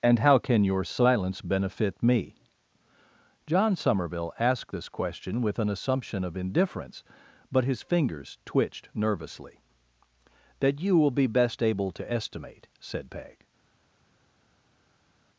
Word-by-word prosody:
"And 120 -1 +6
how 140 +2 +7
can 120 -4 +3
your 95 -1 +1
silence 105 -7 +2
benefit 95 0 -2
me?" 120 -4 +2 1.1
John 190 +6 +3
Somerville 85 - -1
asked 125 +1 0
this - - -7
question 120 - -4
with 110 0 -1
an 105 - +1
assumption 105 -1 -2
of 90 0 -6
indifference, 95 - -2 0.5
but 130 -2 +3
his 130 -2 -1
fingers 125 - -2
twitched - - -1
nervously. 105 -1 -4 1.0
"That 140 +1 +2
you 190 0 +2
will 150 -3 +6
be 135 +1 +2
best 120 0 +1
able 100 -4 +1
to 105 - -10
estimate," 115 -2 -6
said - - -9
Peg. - - -15
115 Hz, 125 wpm, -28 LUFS, 95-130 Hz, 1.1 s, how